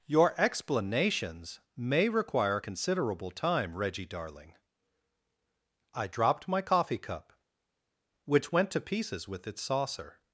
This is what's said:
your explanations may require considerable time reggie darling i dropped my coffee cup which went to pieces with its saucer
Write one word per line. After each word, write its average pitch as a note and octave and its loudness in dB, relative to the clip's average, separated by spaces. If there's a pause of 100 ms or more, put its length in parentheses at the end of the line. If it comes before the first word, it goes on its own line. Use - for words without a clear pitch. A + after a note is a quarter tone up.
your D#3 4
explanations A2 -2 (180)
may C#3+ 2
require A#2 2
considerable G#2 -2
time C3 -2
reggie F#2+ -2
darling D#2+ -10 (1400)
i A2 -2
dropped A#2 2
my F#3 0
coffee F3 2
cup - -8 (920)
which C#3+ 4
went G3 4
to - 0
pieces F#3+ -6
with F#2+ -8
its G#2 -10
saucer C3 -4 (140)